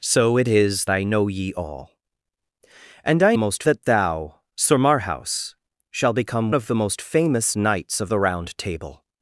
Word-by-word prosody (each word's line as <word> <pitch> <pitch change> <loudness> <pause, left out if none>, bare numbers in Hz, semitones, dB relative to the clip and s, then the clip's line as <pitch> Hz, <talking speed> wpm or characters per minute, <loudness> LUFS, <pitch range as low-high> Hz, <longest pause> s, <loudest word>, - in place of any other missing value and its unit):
So 115 +4 +3
it 125 0 +2
is 100 -3 +2
I 95 0 +1
know 105 0 0
ye 95 -1 -5
all. 75 -7 -10 1.1
And 160 +5 +2
I 115 - +6
most 105 -3 -2
that 150 -1 0
thou, 80 - 0 0.2
Sir 150 - +4
Marhaus, 140 +1 0 0.4
shall - - 0
become 115 -3 -2
of 135 -7 0
the 120 - -1
most 105 -3 -2
famous 145 -10 +1
Knights 105 -5 -1
of - - -6
the 110 - 0
Round 90 -3 -2
Table." 90 -5 -9
105 Hz, 165 wpm, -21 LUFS, 95-120 Hz, 1.1 s, I